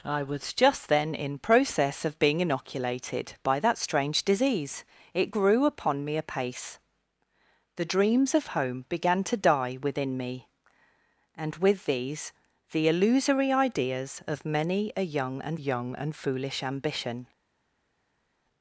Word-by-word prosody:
I 145 0 -2
was 140 -1 -5
just 275 +2 +4
then 150 +1 +3
in 140 -1 -5
process 185 - +3
of 160 -1 -3
being 150 +2 +4
inoculated 130 -5 -3
by 135 +1 +2
that 230 +8 +3
strange 150 0 +1
disease. 195 - +1 0.3
It 185 +3 0
grew 210 +5 +4
upon 145 - 0
me 150 +1 -3
apace. 130 -5 -5 1.0
The 175 - -3
dreams 220 - +3
of 310 -2 +2
home 130 -2 -3
began 180 +4 +1
to 240 - -1
die 130 -8 +3
within 140 -2 -2
me; 125 0 -7 0.9
and 155 -1 -6
with 195 +3 +3
these 140 +2 -3 0.4
the 160 0 +1
illusory 265 - +4
ideas 135 - 0
of 150 -2 -6
many 170 +7 -1
a 195 - -1
young 135 -6 -3
and 155 +4 -6
young 130 -5 -4
and 150 +5 -5
foolish 135 -1 -4
ambition. 130 -3 -4
150 Hz, 135 wpm, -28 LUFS, 135-195 Hz, 1.0 s, just